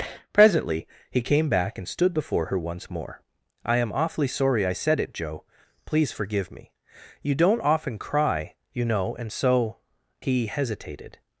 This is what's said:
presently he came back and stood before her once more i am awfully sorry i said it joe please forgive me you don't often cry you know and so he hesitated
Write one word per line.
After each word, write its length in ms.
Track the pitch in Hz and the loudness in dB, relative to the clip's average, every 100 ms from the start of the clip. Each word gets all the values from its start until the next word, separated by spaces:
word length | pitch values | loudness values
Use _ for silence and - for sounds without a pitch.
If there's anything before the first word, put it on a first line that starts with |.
| - - _ | -10 -12 _
presently 540 | - 214 170 - 80 - - _ | 6 8 6 0 -4 -4 -20 _
he 120 | 123 | -2
came 280 | 120 143 156 | 2 0 2
back 280 | 98 92 - | 0 0 -4
and 100 | 90 | -10
stood 260 | - 180 | 0 0
before 340 | 170 - 92 80 | 0 -2 -2 0
her 100 | 95 | -2
once 300 | 82 87 - | -2 -6 -8
more 320 | 87 67 - _ _ _ _ | -8 -8 -12 _ _ _ _
i 140 | - 120 | -2 0
am 140 | 117 | 0
awfully 360 | 117 160 - 139 | -2 -2 0 -2
sorry 380 | - 135 120 | 0 2 2
i 80 | 92 | 2
said 260 | 92 - 151 | 0 0 0
it 140 | 85 | 0
joe 300 | - 80 78 _ _ _ _ | -4 -6 -6 _ _ _ _
please 260 | - 156 147 | -2 0 0
forgive 400 | - 101 104 92 | -2 -2 -2 -2
me 200 | - - _ _ - - - | -10 -18 _ _ -20 -20 -8
you 140 | 143 | -4
don't 260 | 139 175 233 | 2 4 4
often 360 | 147 156 - 110 | 2 0 -2 -8
cry 580 | - 147 151 80 78 _ _ | -4 0 0 -2 -6 _ _
you 120 | 120 | -4
know 300 | 117 107 95 | 0 0 0
and 160 | - 117 | -4 -8
so 460 | - 131 127 113 - _ _ _ _ | -2 2 2 0 -6 _ _ _ _
he 280 | 139 127 110 | -2 0 0
hesitated 680 | - 127 104 - 71 55 - _ _ | -2 -4 -4 -8 -12 -14 -18 _ _